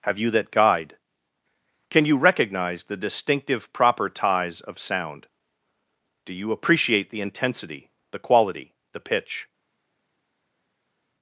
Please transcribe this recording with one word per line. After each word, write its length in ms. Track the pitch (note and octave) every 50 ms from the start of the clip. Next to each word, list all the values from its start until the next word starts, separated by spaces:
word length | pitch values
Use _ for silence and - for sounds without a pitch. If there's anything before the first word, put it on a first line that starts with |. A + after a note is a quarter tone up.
Have 160 | - G#2 G2
you 140 | G2+ A2 A#2
that 180 | G#2+ A2 G2+ _
guide? 460 | - A2 G#2+ G#2+ F#2 E2+ E2 D2+ - _ _ _ _ _ _ _ _ _ _ _ _ _ _ _ _ _ _ _
Can 140 | - D#3+ D3+
you 120 | D3 D3+
recognize 680 | B2+ C#3 F3+ - - B2 G2+ G2 F#2 F2+ F2 F2 F2 -
the 120 | _ G#2
distinctive 720 | F#2 G2 G2+ - - - - C#3+ C#3 - - C3 A2 - _
proper 380 | - - B2+ B2 A#2+ - G#2 F#2+
ties 500 | _ - - G2+ F#2+ F2+ F2 F2 E2+ -
of 180 | - - F#2+ -
sound? 480 | - - G2 F#2 E2+ D#2 D2 C#2+ - _ _ _ _ _ _ _ _ _ _ _ _ _ _ _ _ _ _ _ _
Do 80 | - F#2
you 180 | F2+ G2+ A2
appreciate 600 | A2 - - - - - - - A2+ G2+ F#2 _
the 100 | - G#2+
intensity, 720 | G2 G2+ - - C3+ B2+ A#2+ - - E2+ D#2 C2+ - _ _ _ _ _
the 100 | - -
quality, 540 | - - B2+ A#2 A2 G2 E2 D#2 C2 _ _ _ _ _ _
the 60 | E2+
pitch? 480 | _ - A#2 G2 - - - - - _ _ _ _ _ _ _ _ _ _ _ _ _ _ _ _ _ _ _ _ _ _ _ _ _ _ _ _ _ _ _ _ _ _ _